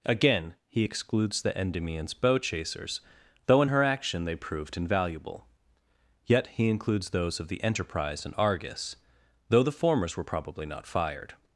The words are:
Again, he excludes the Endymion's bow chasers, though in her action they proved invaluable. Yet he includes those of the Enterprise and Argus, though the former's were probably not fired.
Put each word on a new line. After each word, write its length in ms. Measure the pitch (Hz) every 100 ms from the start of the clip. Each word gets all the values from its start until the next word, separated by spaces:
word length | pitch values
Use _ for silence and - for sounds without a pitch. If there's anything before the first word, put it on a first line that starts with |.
Again, 500 | - 120 143 104 82 - _
he 160 | 117
excludes 600 | 107 - - 110 107 -
the 140 | 98 -
Endymion's 560 | 95 87 82 80 80
bow 240 | - 127 131
chasers, 640 | - 82 80 - - - - - _ _ -
though 160 | 135
in 60 | 143
her 160 | 139
action 440 | 139 135 - 85 85
they 100 | 82
proved 400 | - 78 73 -
invaluable. 680 | 85 95 90 80 - - - _ _ _ _ _ _ _
Yet 240 | - 120 -
he 200 | - 113
includes 420 | 110 - 104 -
those 300 | 92 87 -
of 80 | 80
the 140 | 92
Enterprise 600 | 113 107 90 - 73 73
and 100 | - -
Argus, 580 | 104 92 - - - - _ _ _ _ _
though 160 | 117
the 80 | 131
former's 440 | - 170 147 85 -
were 80 |
probably 440 | 80 87 78 - 78
not 200 | 73 -
fired. 480 | 92 80 71 - - _